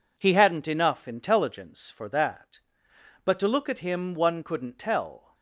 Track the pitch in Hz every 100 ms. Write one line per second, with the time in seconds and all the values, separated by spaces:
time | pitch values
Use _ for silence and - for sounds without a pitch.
0 | _ _ 196 185 202 165 147 156 165 131
1 | - 117 180 214 135 104 87 - - -
2 | 104 143 143 90 _ - _ _ _ _
3 | - _ - 185 202 269 285 - 175 180
4 | 180 165 170 165 156 156 123 - 220 196
5 | 82 62 _ _